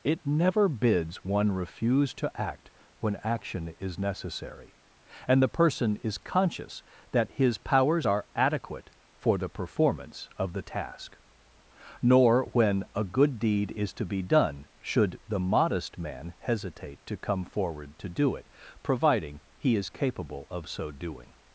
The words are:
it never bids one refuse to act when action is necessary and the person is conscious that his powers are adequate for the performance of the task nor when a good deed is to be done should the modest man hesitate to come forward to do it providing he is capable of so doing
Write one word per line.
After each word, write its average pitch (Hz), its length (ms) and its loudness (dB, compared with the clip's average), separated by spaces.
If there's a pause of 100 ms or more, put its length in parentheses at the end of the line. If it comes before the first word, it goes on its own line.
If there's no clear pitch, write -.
it 160 220 -2
never 175 420 2
bids 104 500 2
one 101 340 2
refuse 117 640 0
to - 200 -4
act 90 360 -8 (280)
when 104 240 -2
action 92 560 -4
is 95 200 -6
necessary 92 800 -6 (480)
and 131 160 6
the 131 80 4
person 127 480 2
is 110 200 -4
conscious - 640 -2 (300)
that 117 200 0
his 123 260 2
powers 139 500 2
are 101 300 0
adequate 131 560 -2 (240)
for 104 220 2
the 90 100 -4
performance 87 880 -2
of 92 160 -2
the 95 80 -2
task - 560 -10 (840)
nor 127 520 6
when 101 320 4 (100)
a 107 100 0
good 127 360 2
deed 104 320 2
is 104 220 -2
to 107 120 -4
be 95 160 -2
done 90 460 0 (100)
should 104 500 0
the 101 120 -2
modest 104 580 0
man 78 420 -8
hesitate 95 680 -6
to 107 100 -6
come 95 280 -2
forward 78 540 -6
to 98 100 -10
do 95 280 0
it 65 120 -14 (360)
providing 123 560 0 (160)
he 123 200 2
is 101 140 -2
capable 73 640 -6
of 85 180 -8
so 78 240 -8
doing 71 440 -10 (180)